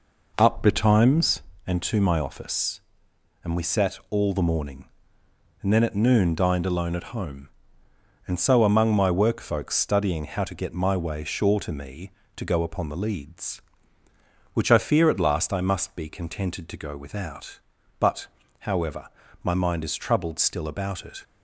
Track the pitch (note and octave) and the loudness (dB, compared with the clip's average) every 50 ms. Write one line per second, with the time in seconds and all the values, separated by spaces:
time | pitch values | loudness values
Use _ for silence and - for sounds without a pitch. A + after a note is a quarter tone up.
0 | _ _ _ _ _ _ _ - A2+ A2 - - - G#2+ - - - A2 G#2+ G#2+ | _ _ _ _ _ _ _ 4 4 4 4 4 2 2 2 4 4 4 6 6
1 | A2+ B2+ C#3+ E3 E3 - - - - - - - - - F2+ F2 - - - G#2 | 6 6 4 4 2 0 -2 -4 -8 -18 -20 -12 -4 -2 -2 -2 -2 0 2 2
2 | G2 F#2 E2+ D#2+ D2 C2 - - - - - - - - - - _ _ _ _ | 4 4 2 2 0 -4 -6 -10 -10 -8 -6 -4 -4 -6 -6 -10 _ _ _ _
3 | _ _ _ _ _ _ _ _ - F2 E2 E2+ E2 - - A2 G2+ F#2 - - | _ _ _ _ _ _ _ _ -4 -2 -2 -2 -2 -2 0 2 0 0 0 -6
4 | - _ G#2+ G#2 G#2 G2+ F#2+ F#2+ F2 E2 E2 D#2+ D2 C#2+ C2+ C2+ - - _ _ | -8 _ 0 0 2 2 2 2 2 2 2 0 -2 -6 -10 -14 -18 -20 _ _
5 | _ _ _ _ _ _ _ _ _ _ _ _ - G2 G#2 A2+ A#2 - - G2+ | _ _ _ _ _ _ _ _ _ _ _ _ 0 2 4 4 4 2 2 2
6 | A2 B2 B2+ A2+ F#2+ E2+ E2 D#2 F#2+ F2+ F2+ F2+ E2+ F#2 F2+ F2 E2+ E2+ E2+ F2 | 4 4 4 4 4 2 2 2 2 2 2 2 0 0 0 0 -2 -2 -4 -4
7 | - - - A#2 F#2+ D2+ C#2 C#2 D2 - _ _ _ - - - _ _ _ _ | -6 -6 -8 -6 -6 -6 -8 -12 -16 -18 _ _ _ -20 -20 -20 _ _ _ _
8 | _ _ _ _ _ - C3 - - - C3 A#2+ A2+ G2+ G#2 A2 A2 A2+ G#2+ G#2 | _ _ _ _ _ -6 -4 -2 2 2 4 4 6 4 4 4 4 4 4 2
9 | G2 F#2 F2 F#2 G#2 A#2 A2+ - - - D#2 D2 D2 - - - - - G#2 G2+ | 2 2 4 2 2 2 0 -2 -6 -6 -6 -6 -4 -4 -4 -4 -2 0 0 0
10 | G2+ G2 E2+ D#2+ D2+ - - G#2 G2 - F2+ - F#2+ F2 D#2 F2+ F#2 F#2+ G2 F#2 | 0 0 -2 -2 -6 -6 -4 -4 -4 -4 -4 -6 -6 -6 -2 -2 0 0 0 0
11 | E2 D#2+ D2+ D#2 D#2 - - - G#2+ G2+ G#2 G2+ - - D#2 C#2+ C#2+ C2 C2 D2+ | -2 -4 -4 -6 -6 -6 -4 0 2 2 2 2 0 -4 -6 -6 -6 -10 -10 -12
12 | F#2 G2 _ _ _ _ _ - - E2 F#2 E2+ E2+ E2 - - F2 D2+ D2+ E2 | -14 -14 _ _ _ _ _ -10 -4 -2 0 0 0 -2 -2 -4 -4 -4 -4 -4
13 | G#2 A2 G#2 D#2+ C#2+ D2 D#2+ - - - - - _ _ _ _ _ _ _ _ | -2 -2 -4 -4 -6 -12 -14 -12 -10 -10 -10 -12 _ _ _ _ _ _ _ _
14 | _ _ _ _ _ _ _ _ _ _ _ A2+ G#2 - A#2+ A2 - - C#3+ D#3 | _ _ _ _ _ _ _ _ _ _ _ -2 4 4 4 4 6 4 4 4
15 | E3 D#3+ - G2+ F2 D2+ D2 D#2 - - G2+ F#2 F#2 F#2+ G2 F#2 - - _ - | 6 4 4 4 2 2 2 0 0 -2 -2 0 0 0 0 0 -2 -8 _ -10
16 | D#2+ D#2 - - F2 D#2+ - - G2 F2+ - - E2 - - E2+ - D2+ C#2+ C#2+ | -8 -8 -8 -8 -8 -8 -4 -4 -4 -4 -4 -8 -12 -12 -12 -10 -10 -10 -8 -10
17 | C#2+ C#2+ - G#2 F#2+ D#2+ C#2 - - - - - _ _ _ _ _ _ _ _ | -10 -10 -8 -6 -6 -8 -8 -12 -14 -16 -18 -20 _ _ _ _ _ _ _ _
18 | A2+ G2 - - - - _ _ _ _ _ _ - A2 G2 F2+ E2 D#2 D2 D2+ | 2 2 2 0 -16 -18 _ _ _ _ _ _ -4 -2 0 0 0 -2 -6 -8
19 | C#2 - _ _ _ - - - - F2+ F2+ F#2 F2+ F2 E2+ E2 D#2 D#2+ - - | -14 -14 _ _ _ -20 -20 -6 -4 -2 0 2 2 0 0 -2 -4 -6 -6 -8
20 | - - A#2+ G2 F2+ E2 D#2+ - - - - F#2 D#2 D#2 D2 G2 G2 G2 G2 - | -2 0 0 0 0 -4 -4 -2 -4 -2 -2 -4 -6 -6 -6 -6 -6 -6 -8 -8
21 | - E2+ - - - _ _ _ | -12 -14 -16 -18 -18 _ _ _